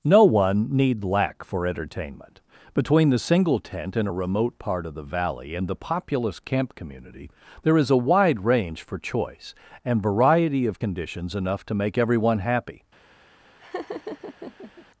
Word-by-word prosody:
No 205 Hz, +9 st, +9 dB
one 105 Hz, -, +4 dB
need 130 Hz, -5 st, +2 dB
lack 100 Hz, +2 st, -1 dB
for 90 Hz, -3 st, -4 dB
entertainment. 85 Hz, -3 st, -9 dB, 0.3 s
Between 155 Hz, -1 st, +4 dB
the 125 Hz, -, +3 dB
single 170 Hz, -, +3 dB
tent 95 Hz, 0 st, -9 dB
in 110 Hz, -3 st, 0 dB
a 100 Hz, -, -3 dB
remote 95 Hz, +6 st, -2 dB
part 90 Hz, -2 st, -4 dB
of 80 Hz, -, -10 dB
the 75 Hz, -1 st, -11 dB
Valley 75 Hz, -2 st, -5 dB
and 90 Hz, +1 st, -4 dB
the -, -, -4 dB
populous 140 Hz, -, -4 dB
camp 130 Hz, -1 st, -3 dB
community 65 Hz, -7 st, -16 dB, 0.3 s
there 160 Hz, 0 st, +5 dB
is 150 Hz, -4 st, +3 dB
a 130 Hz, -2 st, +6 dB
wide 170 Hz, -, +4 dB
range 105 Hz, -6 st, 0 dB
for -, -, -9 dB
choice, -, -, -6 dB, 0.3 s
and 120 Hz, -4 st, 0 dB
variety 135 Hz, +6 st, +3 dB
of 110 Hz, -, -4 dB
conditions 90 Hz, -3 st, -6 dB
enough 95 Hz, -1 st, -4 dB
to 110 Hz, -, -5 dB
make 100 Hz, +3 st, -2 dB
everyone 115 Hz, -2 st, +2 dB
happy. 120 Hz, +4 st, -3 dB
110 Hz, 150 wpm, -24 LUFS, 90-130 Hz, 0.3 s, No